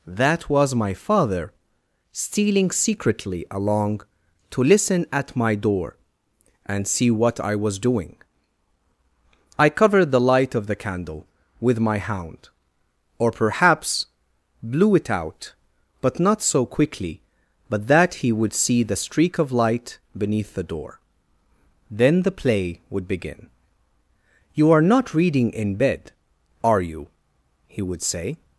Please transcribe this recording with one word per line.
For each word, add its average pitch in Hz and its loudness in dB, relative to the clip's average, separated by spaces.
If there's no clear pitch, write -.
That 131 -2
was 139 2
my 104 0
father 101 -2
stealing 196 0
secretly - -2
along 104 -2
to 127 -2
listen 180 2
at 139 -4
my 113 2
door 101 -2
and 98 -4
see 123 2
what 113 0
I 104 -4
was 104 -2
doing. 107 -2
I 151 6
covered 196 4
the 127 4
light 127 2
of 104 -2
the 107 -2
candle 85 -10
with 117 2
my 110 0
hound, 95 -8
or 117 2
perhaps - 0
blew 170 2
it - 0
out 85 -6
but 127 -2
not 208 0
so 131 0
quickly - -4
but 107 -4
that 170 4
he 123 -2
would 110 0
see 120 0
the 104 -2
streak - -2
of 143 -2
light 117 -2
beneath 104 -2
the 95 -6
door. 80 -10
Then 143 4
the 190 0
play 98 -2
would 95 -6
begin. 85 -8
'You 151 4
are 156 6
not 240 2
reading 147 2
in 101 -4
bed, 110 -2
are 107 4
you?' 78 -10
he - -10
would 90 -6
say. 110 -6